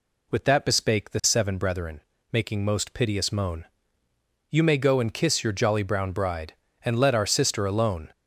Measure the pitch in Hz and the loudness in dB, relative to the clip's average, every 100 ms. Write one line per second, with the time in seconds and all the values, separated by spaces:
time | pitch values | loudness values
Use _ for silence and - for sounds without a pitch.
0 | _ _ _ 117 - 139 - - - 110 | _ _ _ -2 2 2 2 0 2 0
1 | - 110 - 120 101 95 95 90 85 78 | -2 -4 0 0 0 -2 -2 -4 -8 -12
2 | _ _ _ 120 - 104 101 104 - - | _ _ _ -2 -2 -2 -2 -2 -4 -2
3 | 117 101 - 104 95 80 - _ _ _ | -2 0 -2 -2 -4 -6 -14 _ _ _
4 | _ _ _ _ _ 147 165 143 135 135 | _ _ _ _ _ 2 4 4 4 2
5 | 113 - 165 - 117 98 113 107 98 101 | 0 0 -2 0 -2 0 2 2 0 -2
6 | 95 92 95 85 80 _ _ _ 127 117 | -2 -2 -2 -4 -10 _ _ _ -4 2
7 | 139 117 101 - 139 - 98 104 113 87 | 2 2 0 0 0 0 -2 0 0 -2
8 | 76 _ | -10 _